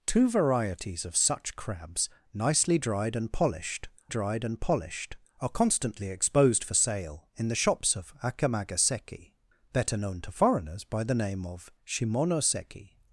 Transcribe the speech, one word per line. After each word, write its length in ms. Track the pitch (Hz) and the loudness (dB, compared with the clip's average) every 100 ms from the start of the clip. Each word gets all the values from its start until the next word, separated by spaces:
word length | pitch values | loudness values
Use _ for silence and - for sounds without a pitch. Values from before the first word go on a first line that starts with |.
Two 240 | - 220 254 | 2 4 4
varieties 760 | 220 143 123 107 87 104 85 | 4 4 2 0 -4 -8 -8
of 100 | 90 | -4
such 400 | - - 147 - | 2 2 2 -6
crabs, 540 | - - 90 85 87 - - _ | -8 -8 -8 -6 -4 -4 -6 _
nicely 440 | 101 117 156 - 170 | -2 2 2 4 2
dried 380 | 123 101 113 | 2 0 0
and 160 | 117 113 | -2 -2
polished 560 | - 156 90 - - - - - | 2 0 0 -8 -10 -12 -16 -8
dried 380 | 117 101 113 | -4 -2 -2
and 160 | 113 113 | -4 -2
polished, 560 | - 147 80 - - - _ _ | 0 0 0 -10 -12 -14 _ _
are 80 | 123 | -6
constantly 640 | - 233 - 120 - 98 | 2 2 2 -2 -4 -8
exposed 540 | 95 - 143 139 113 | -2 2 6 6 6
for 100 | - | 0
sale 540 | - - 101 82 76 _ - | 0 2 0 -6 -10 _ -4
in 120 | 113 | -2
the 60 | |
shops 400 | 113 - - - 101 | 2 2 2 0 -2
of 160 | 87 - | -4 -6
Akamagaseki 1120 | 120 - 139 113 98 90 - 123 - - - _ _ _ _ | -6 0 0 0 -2 0 0 0 -8 -16 -16 _ _ _ _
(better 240 | 131 113 104 | -2 0 -2
known 240 | 101 90 | -4 -6
to 80 | 90 | -8
foreigners 540 | - 220 214 78 90 | 4 4 4 -2 -10
by 200 | - 110 | -6 -4
the 100 | 113 | 0
name 300 | 123 101 95 | 0 0 -4
of 260 | 90 90 - _ - | -6 -10 -16 _ -10
Shimonoseki). 1080 | - 113 113 170 165 - 98 - - - _ _ | -4 0 2 2 2 0 -2 -6 -18 -20 _ _